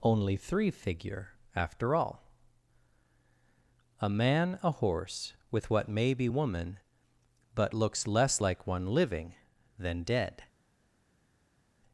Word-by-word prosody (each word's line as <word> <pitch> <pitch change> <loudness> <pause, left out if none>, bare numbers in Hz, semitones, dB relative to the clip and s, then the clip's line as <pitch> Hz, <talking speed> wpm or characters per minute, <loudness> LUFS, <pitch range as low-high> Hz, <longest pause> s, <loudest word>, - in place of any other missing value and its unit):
Only 105 -4 +4
three 185 - +1
figure 95 - -7 0.2
after 85 -1 0
all! - - 0 1.8
A 105 - 0
man, 140 - +3
a 170 - +4
horse, 145 - -2 0.2
with - - -1
what - - +3
may 115 +5 +2
be 130 -1 0
woman, 100 - -1 0.8
but - - +1
looks 110 -1 +1
less 115 +5 +4
like 95 -4 0
one 90 -1 -2
living 95 - +1 0.4
than 85 -1 -4
dead! 120 +7 -1
110 Hz, 110 wpm, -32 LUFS, 95-130 Hz, 1.8 s, Only